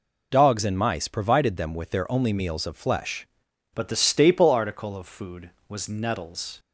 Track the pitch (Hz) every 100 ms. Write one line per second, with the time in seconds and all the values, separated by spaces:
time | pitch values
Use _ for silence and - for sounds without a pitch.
0 | _ _ _ 131 143 110 104 92 113 80
1 | - - 101 135 135 87 82 82 85 98
2 | - 127 120 101 90 80 85 80 131 98
3 | - - - _ _ _ _ - - -
4 | - - 147 - 165 123 104 - 107 98
5 | 90 - 95 87 90 _ _ 101 - 107
6 | 117 107 82 85 - - _